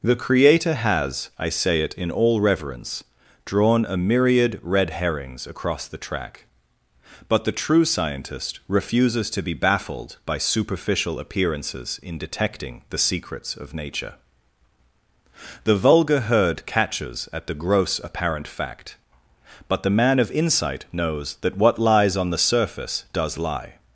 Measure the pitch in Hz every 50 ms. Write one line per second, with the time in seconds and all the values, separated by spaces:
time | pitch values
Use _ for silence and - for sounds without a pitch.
0 | - 113 123 113 - - 131 127 135 143 165 165 - 170 156 117 113 110 95 78
1 | 71 69 65 - - - _ - 82 82 - - - 92 85 80 78 76 - -
2 | 90 85 - 90 117 117 117 107 104 104 95 - 80 69 64 62 55 - - -
3 | - _ _ _ _ _ _ _ _ - 101 101 104 110 117 117 113 - 95 90
4 | 90 98 117 123 127 127 127 123 120 120 107 - - 85 95 98 95 82 78 90
5 | 90 87 78 71 67 65 65 64 - - - - - 87 80 78 - - - -
6 | - - 80 69 62 - - - _ _ _ _ _ _ _ _ _ _ _ _
7 | _ - - - - _ 113 107 - 113 101 - - - 156 165 165 - - 101
8 | 82 76 71 67 65 - 71 67 - - - - _ - 98 98 - - 113 120
9 | 127 123 110 120 104 - - 101 82 87 82 69 - 92 101 92 - - 73 62
10 | 58 - - _ _ - 78 73 - - - 110 104 - 98 87 - - 98 -
11 | - 87 80 62 73 - - 98 92 85 76 73 73 - - 65 62 - - -
12 | - 87 85 76 - 78 - - 107 107 - - 76 65 62 - _ _ - -
13 | - - 92 87 - - - - - - - - 76 69 73 78 73 71 - -
14 | - 53 - _ _ _ _ _ _ _ _ _ _ _ _ _ _ _ _ _
15 | _ _ _ _ _ _ _ - - - - - _ 110 107 98 98 131 156 170
16 | 160 143 151 139 110 104 120 110 95 85 80 - - - - 113 107 - - -
17 | 76 64 60 - - - - 82 - - 80 73 80 90 101 98 92 87 - -
18 | - 80 - - 90 85 80 76 73 - - - 78 64 - - - - - _
19 | _ _ _ _ _ _ _ _ _ - - - - _ 95 - - 98 101 110
20 | 120 127 135 135 117 87 - 151 165 165 - - - 71 67 67 - _ - 85
21 | 85 82 78 76 73 - - _ - 92 - 98 104 117 117 - 110 110 110 107
22 | 104 101 92 98 90 90 87 80 - - 120 120 110 87 - - 62 - - -
23 | - _ - 90 80 78 - 78 82 80 73 64 65 - - _ _ _ _